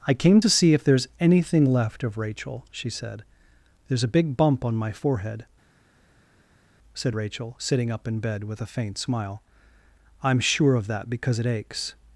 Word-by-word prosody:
"I 135 - +3
came 185 - +7
to 225 0 +4
see 175 -4 +7
if 150 - +2
there's 130 -3 +4
anything 170 -5 +4
left 120 0 -1
of 110 -2 -5
Rachel," 110 -1 -8
she - - -8
said. - - -10 0.6
"There's 130 -1 0
a 120 - -5
big 165 -6 +2
bump 140 -5 +3
on 115 -2 -2
my 110 -1 -3
forehead," 115 -1 -4 1.5
said 130 - -3
Rachel, 110 +2 -7
sitting 120 -5 -1
up 110 +1 -8
in 110 -1 -4
bed 105 -2 -5
with 110 +3 -10
a 115 - -6
faint 105 -5 -7
smile. 110 -5 -5 0.8
"I'm 130 -2 +2
sure 135 +3 +4
of 110 -5 -2
that 110 +1 -6
because 120 0 -3
it 115 - -2
aches." 110 -4 -5
120 Hz, 180 wpm, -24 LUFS, 110-135 Hz, 1.5 s, came